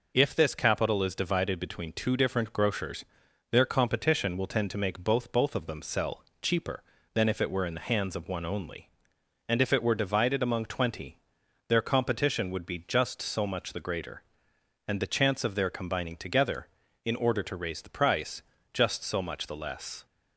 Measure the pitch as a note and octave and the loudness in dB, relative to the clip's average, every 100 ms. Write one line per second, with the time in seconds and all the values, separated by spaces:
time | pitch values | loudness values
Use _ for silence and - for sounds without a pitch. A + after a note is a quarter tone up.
0 | _ B2 C#3 - D3 - A#2+ G#2+ A2 G#2 | _ 4 4 6 2 4 4 4 4 2
1 | F#2+ - F2+ F#2+ F#2+ F2+ F2 - E2 - | 0 0 0 2 2 -2 -4 -6 -8 -4
2 | - B2+ C3 B2 A2+ - G#2 - D2 - | -2 2 2 0 -2 2 2 2 -8 -10
3 | - _ _ _ _ A#2+ B2+ - B2 - | -14 _ _ _ _ 2 4 2 2 2
4 | - D#3 G2 F2+ F#2+ A2 G2+ G#2+ G2 F#2 | 0 0 0 -2 -2 -2 -2 -2 -4 -2
5 | F2+ A#2 - A#2 C#3 F#2+ D#2+ D#2 - - | 0 0 2 0 0 -2 -6 -10 -4 -2
6 | D#2 - _ _ - F3 - - _ _ | -2 -6 _ _ -2 -2 -2 -10 _ _
7 | _ A3 D#3 G#2 F#2+ F#2+ F2 E2 - A2+ | _ 2 2 2 0 0 -2 -6 -2 -2
8 | G2 G2 F2 F2 E2+ G#2 F2 - - _ | 0 -4 -4 -4 -2 -4 -6 -12 -18 _
9 | _ _ _ _ - A#2+ C3 B2+ A#2 A2 | _ _ _ _ -2 0 2 2 2 0
10 | G2 G#2 B2 C3+ B2 A#2 A2 - B2 - | 2 2 2 0 0 -2 -2 -2 -2 -2
11 | C#2+ - _ _ _ _ _ A#2 - C3+ | -12 -14 _ _ _ _ _ 2 4 2
12 | B2 A#2+ A#2 - F#2 F#2 E2+ F2 - B2 | 2 0 0 0 -2 -4 -4 -8 0 0
13 | B2+ - - - G#2 F#2 - F2 E2+ E2+ | 0 -4 -6 -2 -2 -2 -6 -8 -4 -4
14 | - - _ _ _ _ _ _ - G2+ | -6 -14 _ _ _ _ _ _ -4 -2
15 | G2+ - C#3 C3 A#2 G2 F#2+ - F#2 F2+ | -2 2 2 2 -2 0 -2 -2 -2 -2
16 | E2+ E2 F2+ B2+ C3+ C#2+ - _ _ _ | -4 -8 0 2 2 -2 -10 _ _ _
17 | A#2 A#2 A#2+ G#2+ F#2 F2+ E2+ D#2 - - | -6 0 2 0 -2 -6 -6 -8 -12 0
18 | C#3+ F2 D2+ - _ _ _ - A#2 - | 2 2 -2 -12 _ _ _ 0 0 0
19 | - G2+ F2+ D2 - D2+ D2+ C2 - - | -4 -2 -2 -6 -8 -6 -6 -8 -12 -14
20 | _ _ _ | _ _ _